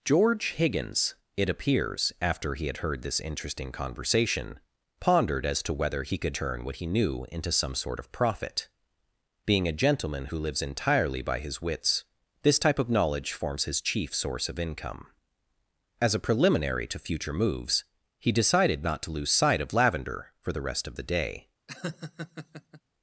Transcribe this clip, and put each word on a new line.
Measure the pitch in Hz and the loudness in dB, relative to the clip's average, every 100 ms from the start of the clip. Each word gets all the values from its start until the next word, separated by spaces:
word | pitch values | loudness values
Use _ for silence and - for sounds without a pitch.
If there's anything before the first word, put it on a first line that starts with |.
"George | - 160 220 226 - | 4 6 6 2 -2
Higgins, | - 160 85 55 53 - - _ - | 0 0 2 -2 -2 -2 -4 _ -2
it | 92 | 0
appears, | - - 127 58 50 - - | 0 2 2 2 0 -2 0
after | 87 80 76 | -2 0 -2
he | 67 | -2
had | 76 65 | -4 -2
heard | 80 67 | -4 -2
this | 69 - | -4 -4
interesting | 78 73 71 - 67 | -4 -6 -6 -6 -8
conversation, | - 67 60 - 113 117 - 55 53 _ _ _ _ | -6 -6 -4 0 2 2 -2 -4 -12 _ _ _ _
pondered | - 175 90 69 | 4 4 4 0
as | 71 71 | 0 -2
to | - | -2
whether | 73 76 71 | -2 0 -2
he | 69 95 | -2 -2
could | 80 | -2
turn | 69 69 62 | -2 -4 -4
what | 62 - | -6 -6
he | 82 | 0
knew | 101 95 62 64 | 2 2 0 -6
into | 85 85 | -4 0
some | - 69 | 0 0
sort | 65 - 60 | -4 -4 -6
of | - | -8
profit. | - 120 - - - - _ _ _ _ _ _ _ - | -2 -2 0 -6 -6 -10 _ _ _ _ _ _ _ 2
Being | 98 87 | 4 4
a | |
gentleman | 78 135 147 78 71 67 | 2 2 2 0 -4 -4
who | 80 | -2
lives | 78 73 | -2 -2
entirely | 71 69 - 143 76 65 | -4 -2 0 2 2 -2
by | 64 62 | -2 -4
his | 71 - | -4 -4
wits, | 85 78 - - - _ _ _ | -4 -2 -2 -2 -6 _ _ _
this | 147 147 | 2 4
type | 156 139 | 2 2
of | 120 | 2
knowledge | 117 80 73 67 | 4 4 0 -4
forms | - 76 71 | -4 -4 -2
his | - 71 | -2 -2
chief | - - 76 | -2 -2 -2
source | - 73 64 - | -2 -2 -2 -4
of | 71 | -2
income. | 82 76 62 50 - _ _ _ _ _ _ _ _ _ | -4 -4 -8 -8 -14 _ _ _ _ _ _ _ _ _
As | 117 | 2
a | 104 | 2
preliminary | - 113 185 131 71 64 58 | 2 4 6 4 2 -2 -4
to | - | -8
future | - 80 - | -4 -4 -2
moves, | 76 107 65 60 - - _ _ _ | 0 0 0 -2 -4 -4 _ _ _
he | 120 | 2
decided | 113 107 180 175 76 | 2 4 4 4 2
not | 80 76 | -2 -4
to | - | -4
lose | 76 71 | -4 0
sight | - 151 92 | 2 4 2
of | 71 | 2
Lavender | 110 123 85 71 50 - _ | 4 4 2 -4 -8 -12 _
for | 90 | -4
the | 73 | -4
rest | 67 62 - | -4 -4 -6
of | |
the | 64 | -10
day. | 69 87 64 50 _ _ - - 175 - 170 - 160 - - 160 _ 151 _ _ | -2 0 0 -6 _ _ -18 -10 -8 -8 -16 -12 -12 -12 -16 -20 _ -20 _ _